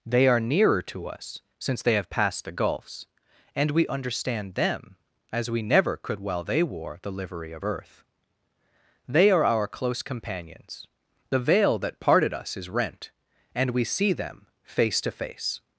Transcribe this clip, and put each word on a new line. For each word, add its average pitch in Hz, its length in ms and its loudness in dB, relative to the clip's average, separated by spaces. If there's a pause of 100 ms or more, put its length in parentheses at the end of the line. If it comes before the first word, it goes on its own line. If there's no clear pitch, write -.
They 123 220 6
are 123 120 6
nearer 123 440 2
to 87 240 -8
us - 340 -12 (180)
since 127 220 -2
they 117 120 4
have 104 160 0
passed 104 360 0
the - 60 -8
gulfs, 87 540 -2 (500)
and 147 160 0
we 160 160 4
understand 117 680 -4
them 147 400 -2 (360)
as 117 180 -2
we 117 120 0
never 110 360 2
could 104 220 -6
while 92 240 -2
they 123 200 0
wore 80 380 -6
the 101 100 -6
livery 87 400 -6
of 80 140 -8
earth. - 380 -6 (1040)
They 165 220 4
are 170 140 4
our 110 240 2
close - 340 -4
companions. 92 840 -10 (440)
The 131 100 2
veil 151 400 4
that 95 200 -6
parted 147 340 4
us - 220 -8
is 92 140 -10
rent, 101 400 -4 (440)
and 127 180 0
we 123 120 2
see 202 280 0
them 85 340 -6 (160)
face - 400 0
to - 100 -2
face." - 480 -8 (180)